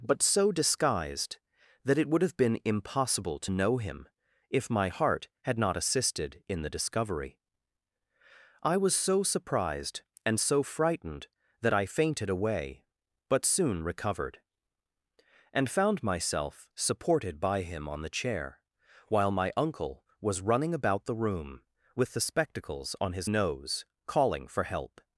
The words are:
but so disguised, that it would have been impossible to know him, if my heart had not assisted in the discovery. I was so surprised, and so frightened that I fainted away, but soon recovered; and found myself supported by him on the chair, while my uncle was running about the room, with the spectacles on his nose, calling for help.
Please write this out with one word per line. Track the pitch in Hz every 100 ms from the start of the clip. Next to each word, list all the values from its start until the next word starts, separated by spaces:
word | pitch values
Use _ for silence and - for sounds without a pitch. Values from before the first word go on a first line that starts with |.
but | 120 139
so | - 202 202
disguised, | 165 147 - 151 101 73 71 - - _ _ _ _
that | 123 143
it | 147
would | 160
have | 180 -
been | 123 113
impossible | 113 107 - 135 127 - 90 73
to | -
know | 95 98 127
him, | 98 67 69 _ _ _ _
if | 139 -
my | 110 95
heart | - 147 80 - _
had | - 117
not | 104 87
assisted | - 135 - - 73 - -
in | 82
the | 76
discovery. | - - 113 113 80 67 _ _ _ _ _ _ _ _ _ _ - - _
I | 147 190
was | 190
so | - - 190
surprised, | 196 175 - 123 87 71 71 - _ _
and | 113 110
so | - 143
frightened | 139 - 160 170 82 76 - _ _ _
that | 113
I | 104
fainted | 98 - 156 147 98
away, | 92 107 101 69 67 _ _ _ _ _
but | 135
soon | - - 160 87
recovered; | 82 - 107 95 65 - _ _ _ _ _ _ _ _ _ _ _
and | - 131
found | - 202 202
myself | 110 87 - 80 73 - -
supported | - - - - 160 92 80
by | 95 98
him | 85 82 73
on | 73
the | 78
chair, | - 127 98 69 - _ _ _ - _
while | 107 98
my | 95 92 -
uncle | 156 - 73 67 _ _
was | 104 90
running | 95 120 156
about | 165 110 101
the | -
room, | 113 113 90 71 65 _ _ _
with | - 123
the | 117
spectacles | - - 156 - - 71 69 -
on | 95
his | 92 92
nose, | 107 92 67 69 - - _ -
calling | 156 127 76 64
for | -
help. | 87 87 65 - _